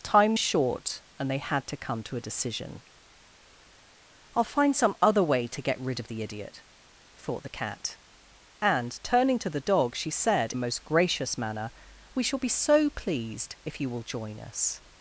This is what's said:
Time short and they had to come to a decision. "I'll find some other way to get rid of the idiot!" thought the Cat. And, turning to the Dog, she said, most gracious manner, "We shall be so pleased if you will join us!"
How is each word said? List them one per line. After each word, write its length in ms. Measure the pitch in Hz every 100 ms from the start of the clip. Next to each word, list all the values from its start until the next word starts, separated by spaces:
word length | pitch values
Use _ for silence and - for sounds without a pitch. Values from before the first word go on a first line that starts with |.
Time 340 | - 208 214 220
short 600 | - 170 127 - - - - -
and 100 | 135
they 80 | 135
had 300 | - 143 -
to 80 | -
come 260 | - 113
to 140 | 107 123
a 40 |
decision. 600 | 113 - 123 - - - - - - - - - - - - - - - - - -
"I'll 80 | 233
find 320 | 226 - 285
some 220 | 269 226 -
other 220 | 208 208
way 240 | 165 131 120
to 140 | -
get 180 | 135 120
rid 200 | 127 123
of 80 | 117
the 160 | 110
idiot!" 400 | 107 104 98 - - - - - - -
thought 240 | - 123
the 160 | - -
Cat. 380 | 107 101 - - - - - - - -
And, 400 | 208 143 120 -
turning 340 | - 247 269 240
to 120 | 180
the 100 | 147
Dog, 340 | 165 185 123
she 140 | - 160
said, 440 | - 226 185 113 123
most 280 | 120 -
gracious 540 | - 160 180 - 131 -
manner, 320 | 110 110 113 - - - - -
"We 80 |
shall 160 | 240 262
be 80 | 247
so 420 | - - 302 294
pleased 640 | - - 143 113 104 - -
if 160 | - -
you 80 | 135
will 160 | 120
join 360 | - 120 110 107
us!" 400 | 110 - - - - -